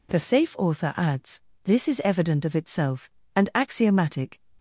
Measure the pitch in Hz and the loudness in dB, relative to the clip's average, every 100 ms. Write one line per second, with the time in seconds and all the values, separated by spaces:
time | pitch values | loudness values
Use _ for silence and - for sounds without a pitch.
0 | _ 175 - 254 330 - 175 151 156 - | _ -2 2 2 0 -2 -4 -2 -4 -2
1 | 170 135 - - _ - - 226 - 254 | -2 -2 -8 -14 _ -10 0 0 0 -2
2 | 202 175 170 147 160 160 - - 143 131 | 0 0 0 0 0 -4 -4 -2 -2 -4
3 | - _ _ - 196 - 269 - 220 196 | -10 _ _ 0 2 0 -2 2 2 4
4 | 156 139 131 - _ - | 0 -4 -8 -12 _ -20